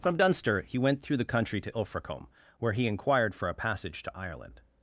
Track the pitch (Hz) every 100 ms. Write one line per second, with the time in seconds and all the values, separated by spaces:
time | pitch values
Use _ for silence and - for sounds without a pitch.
0 | 180 170 190 180 123 101 - 127 135 143
1 | - 143 110 117 110 104 101 113 101 87
2 | - 69 - _ - _ 113 107 120 101
3 | - 135 107 - 90 82 - 98 87 80
4 | - 92 92 69 50 - _ _